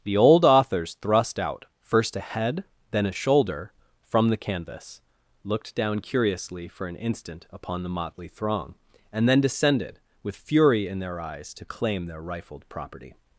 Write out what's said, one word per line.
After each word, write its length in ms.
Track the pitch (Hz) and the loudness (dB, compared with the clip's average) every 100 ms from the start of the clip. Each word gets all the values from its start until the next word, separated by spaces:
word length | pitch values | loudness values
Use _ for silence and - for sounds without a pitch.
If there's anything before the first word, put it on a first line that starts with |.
The 140 | 104 101 | 0 6
old 260 | 123 165 | 8 8
authors 540 | 165 135 131 95 82 - | 8 6 4 -4 -4 -8
thrust 380 | 101 107 117 - | 2 2 2 -6
out, 260 | 82 67 - _ | -6 -8 -16 _
first 320 | _ 113 110 | _ 0 0
a 60 | 98 | -8
head, 420 | - 113 113 160 - _ _ | -8 -4 -2 -4 -10 _ _
then 140 | 107 | -2
a 60 | 101 | -2
shoulder, 600 | 92 - 143 104 73 90 _ _ _ _ | -2 2 4 4 -4 -10 _ _ _ _
from 200 | 113 113 | 2 2
the 80 | 110 | 0
canvas, 640 | - 92 80 - - - _ _ _ _ | -4 -6 -8 -14 -16 -20 _ _ _ _
looked 320 | 98 107 - | -6 -6 -4
down 240 | - 107 107 | -4 -2 -4
curiously 680 | - 131 110 90 - 90 87 | -2 0 0 0 -8 -12 -12
for 200 | - 90 | -10 -10
an 80 | 85 | -6
instant 500 | 117 110 - 85 - | -6 -6 -10 -16 -16
upon 300 | 95 - 90 | -14 -8 -6
the 80 | 90 | -4
motley 380 | 90 82 - 85 | -4 -6 -10 -18
throng, 480 | - 107 104 71 - _ _ _ | -6 -4 -4 -6 -16 _ _ _
and 160 | 110 117 | 0 4
then 120 | 131 | 4
descended, 580 | 135 - 147 139 80 - _ _ | 2 0 0 0 -4 -14 _ _
with 120 | 101 - | -10 -10
fury 520 | - 151 156 113 95 | 0 4 4 4 -2
in 120 | 95 | -6
their 200 | 92 87 | -6 -8
eyes, 320 | 80 73 76 | -10 -10 -14
to 100 | - | -16
claim 420 | - - 113 98 87 | -16 -4 -2 -2 -6
their 160 | 80 | -10
rifled 460 | 82 87 - 71 _ | -10 -10 -10 -18 _
property. 460 | 82 71 71 64 58 _ | -12 -12 -14 -18 -20 _